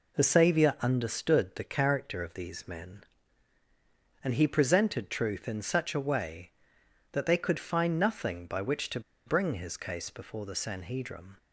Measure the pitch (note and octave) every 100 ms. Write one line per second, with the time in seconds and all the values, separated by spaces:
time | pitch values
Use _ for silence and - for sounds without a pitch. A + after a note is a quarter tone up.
0 | _ - C#3+ E3+ E3+ D#3+ D3+ - B2 B2+
1 | A#2 - - D3+ F#2+ - - - C#3 C#3+
2 | - F#2 E2+ - F2 F2+ - E2 F2+ G2
3 | - _ _ _ _ _ _ _ _ _
4 | _ _ C3+ A#2+ D3+ - B2+ F3+ A3 -
5 | G#2 - A2 G2 - G#2+ - F3+ - D3
6 | C#3 C3+ E2 E2 F2+ _ _ _ _ _
7 | _ C#3+ C#3 F3 - D#3+ - E3+ E3+ E3
8 | G#3 - A2 F2 F2 F#2+ G2+ D3 - A#2+
9 | - _ _ D#3+ F#3+ G2 F2 - - F2
10 | - - - A2 G2+ F#2 - F#2+ E2+ C3
11 | B2 F2+ F2+ G2 _